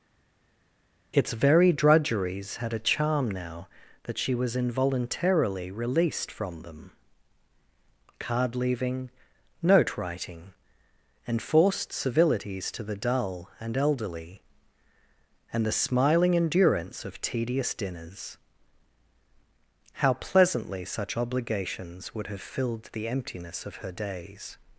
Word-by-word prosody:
Its - - +3
very 155 +10 +6
drudgeries 115 - +3
had 115 -1 -5
a 110 - -1
charm 145 +1 +1
now 90 -1 -8 0.3
that - - -7
she 130 - 0
was 125 0 -1
involuntarily 125 - 0
released 125 - 0
from 90 -6 -7
them: 80 -2 -15 1.3
card 125 +1 -1
leaving, 125 0 -2 0.5
note 175 -7 +6
writing, 90 0 -7 0.7
enforced 155 +11 +2
civilities 120 - +1
to 115 - -7
the 105 -1 -5
dull 100 -6 -2
and 115 +2 -5
elderly, 100 - -2 1.1
and 115 -1 0
the 110 - +1
smiling 160 +8 +4
endurance 170 +2 +2
of - - -10
tedious 125 +3 -1
dinners, 90 -3 -8 1.6
how 135 -2 +3
pleasantly 175 - +2
such 100 +3 -5
obligations 105 -7 -4
would 105 -2 -6
have 100 -2 -8
filled 120 -3 -5
the 110 0 -5
emptiness 95 -8 -5
of 100 -3 -9
her 95 -1 -8
days! 95 -3 -8
115 Hz, 105 wpm, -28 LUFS, 95-130 Hz, 1.6 s, very